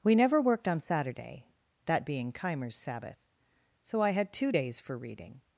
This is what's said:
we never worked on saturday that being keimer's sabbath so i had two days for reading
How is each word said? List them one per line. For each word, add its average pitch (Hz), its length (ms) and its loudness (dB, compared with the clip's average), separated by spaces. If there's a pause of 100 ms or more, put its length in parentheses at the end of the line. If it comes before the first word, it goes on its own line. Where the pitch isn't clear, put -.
we 220 120 6
never 262 260 6
worked 240 260 2
on 170 120 2
saturday 131 640 -4 (400)
that 131 220 0
being 127 240 -4
keimer's 135 440 -4
sabbath - 420 -8 (680)
so 220 180 0
i 208 100 4
had 196 220 0
two 269 180 0
days 131 300 0
for 131 180 -8
reading 110 440 -14 (160)